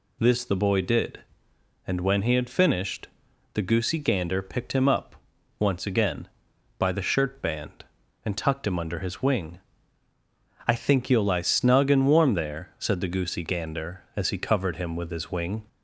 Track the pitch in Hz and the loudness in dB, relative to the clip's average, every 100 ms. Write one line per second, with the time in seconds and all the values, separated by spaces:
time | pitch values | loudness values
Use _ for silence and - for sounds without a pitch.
0 | _ _ 113 120 - 95 101 98 90 117 | _ _ 2 2 0 2 4 2 2 0
1 | - - - _ _ _ _ _ - 90 | 0 -10 -20 _ _ _ _ _ -4 0
2 | 92 101 110 123 123 - 180 92 98 - | 2 2 2 0 0 2 2 2 -4 -8
3 | - _ _ _ _ - 95 117 - 160 | -16 _ _ _ _ -4 2 2 2 -2
4 | 143 98 87 95 - - - 135 135 117 | 0 0 0 -2 -2 -6 -2 0 2 2
5 | - - _ _ _ _ 104 90 - 98 | -2 -20 _ _ _ _ 0 0 -2 0
6 | 104 - - _ _ _ _ _ 95 92 | 0 -2 -12 _ _ _ _ _ 0 0
7 | 95 - 135 - 85 78 76 - - _ | 0 0 0 -2 -6 -4 -10 -14 -20 _
8 | _ _ 110 98 - 135 104 90 82 82 | _ _ -6 -2 -2 -2 -2 -2 -2 -4
9 | 92 - 135 123 80 87 _ _ _ _ | -6 -2 -2 0 -4 -14 _ _ _ _
10 | _ _ _ _ _ _ - 120 - 139 | _ _ _ _ _ _ -2 -2 2 2
11 | - 120 101 90 - - 123 131 139 139 | 4 2 4 0 0 0 4 4 4 2
12 | 135 160 151 92 76 76 92 _ - 92 | 4 4 4 0 -2 -6 -12 _ -2 -2
13 | 90 92 90 - 85 87 80 80 80 90 | 0 -2 -2 -6 -4 -4 -2 -6 -6 -10
14 | _ - 92 98 - 101 92 80 87 82 | _ -4 -4 -4 0 0 0 -4 -4 -4
15 | 82 85 - 90 85 110 - _ | -4 -6 -4 -4 -4 -6 -8 _